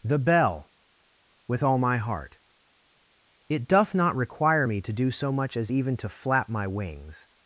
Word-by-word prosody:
The 145 +7 +1
bell! 135 - +2 0.8
With 125 +2 -2
all 135 -2 +3
my 125 -1 +2
heart. 110 - -6 1.1
It 150 -5 -3
doth 200 +4 +5
not 175 -2 +2
require 155 +4 +2
me 110 -5 -1
to 110 - -7
do 130 +4 0
so 135 +2 -1
much 135 -2 -3
as 115 +1 -3
even 130 -1 -1
to 110 - -6
flap 130 +5 0
my 105 -3 -4
wings. 80 -6 -9
125 Hz, 170 wpm, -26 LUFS, 105-135 Hz, 1.1 s, doth